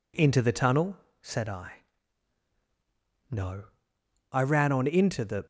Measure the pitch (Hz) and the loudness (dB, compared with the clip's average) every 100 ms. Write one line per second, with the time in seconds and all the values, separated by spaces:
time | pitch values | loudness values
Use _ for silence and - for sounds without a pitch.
0 | _ - 151 131 117 - 127 135 185 190 | _ 2 4 4 2 2 2 2 0 -8
1 | _ _ - 127 107 92 92 - _ _ | _ _ -8 -6 -6 -10 -14 -18 _ _
2 | _ _ _ _ _ _ _ _ _ _ | _ _ _ _ _ _ _ _ _ _
3 | _ _ _ 113 92 98 101 _ _ _ | _ _ _ -6 -6 -10 -16 _ _ _
4 | _ _ _ 131 131 151 147 131 131 170 | _ _ _ -2 2 2 2 2 2 2
5 | 190 - 104 104 | 2 0 -6 -6